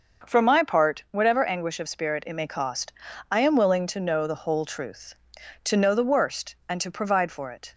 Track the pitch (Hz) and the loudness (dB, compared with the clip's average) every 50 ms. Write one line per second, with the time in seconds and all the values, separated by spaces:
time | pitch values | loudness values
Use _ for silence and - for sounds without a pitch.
0 | _ _ _ _ - - - 233 226 226 277 320 330 - - 165 156 151 160 - | _ _ _ _ -10 2 4 4 6 6 4 4 2 2 4 4 4 4 0 -4
1 | - _ - 202 214 226 233 262 269 - 180 180 165 165 160 - 165 151 - - | -14 _ -2 2 2 2 4 2 0 0 -2 -4 -4 -6 -6 -6 -8 -10 -8 -6
2 | 165 151 151 147 - - 165 160 156 151 - 160 139 131 120 - - - _ - | -4 -4 -4 -4 -6 -8 -6 -6 -6 -6 -4 -4 -4 -4 -4 -8 -10 -10 _ -20
3 | - - - - - _ 196 220 254 311 311 254 208 185 185 180 180 180 - 202 | -18 -16 -16 -16 -8 _ 0 2 2 4 4 4 4 4 4 2 0 -4 -6 -4
4 | 185 175 160 156 156 156 160 - - 165 156 156 156 - - - 139 110 - - | -2 0 0 0 0 -2 -4 -6 -2 -2 -2 -2 -2 -4 -8 -8 -10 -10 -10 -16
5 | - - - _ _ _ - - - - - - _ - 214 202 196 196 202 226 | -20 -20 -20 _ _ _ -20 -20 -20 -20 -20 -10 _ 0 2 4 4 4 4 2
6 | 247 247 285 262 170 131 - - - - - _ _ - 180 180 - 185 - - | 2 2 2 2 2 0 -4 -10 -12 -12 -16 _ _ -8 -6 -6 -6 -8 -6 -8
7 | 214 202 202 185 180 170 - - 139 127 120 - - - - | -2 0 2 2 2 0 -4 -10 -10 -10 -10 -14 -18 -20 -20